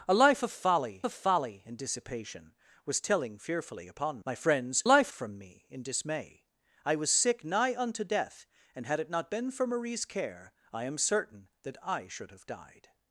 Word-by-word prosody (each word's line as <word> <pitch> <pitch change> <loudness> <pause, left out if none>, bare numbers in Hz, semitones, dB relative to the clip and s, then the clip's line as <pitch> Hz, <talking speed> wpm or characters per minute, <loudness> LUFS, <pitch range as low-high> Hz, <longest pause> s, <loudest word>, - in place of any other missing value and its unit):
A 185 - +5
life 270 +6 +8
of 240 - -2
folly 125 - +1
of - - -2
folly 130 - 0
and 120 +1 -13
dissipation 120 -10 -7 0.3
was - - 0
telling 105 -2 0
fearfully 165 - -6
upon. 150 +11 -5
My 130 -2 -4
friends 130 -5 +2
life 275 +2 +8
from 105 -2 -9
me 95 -2 -21
in 130 - -11
dismay. 140 +3 -4 0.4
I 150 +2 +2
was 155 -1 0
sick 240 -1 +5
nigh 215 +10 +2
unto 230 -3 -3
death, 210 0 -3 0.3
and 125 - -9
had 150 +1 -1
it 160 - -6
not 170 -1 -3
been 235 +5 -3
for 255 0 -1
Marie's 235 -2 -3
care 90 - -7 0.2
I 115 +2 -6
am 140 +4 -6
certain 125 - 0
that - - -11
I - - -4
should - - -11
have - - -22
died. - - -14
155 Hz, 190 wpm, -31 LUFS, -, 0.4 s, life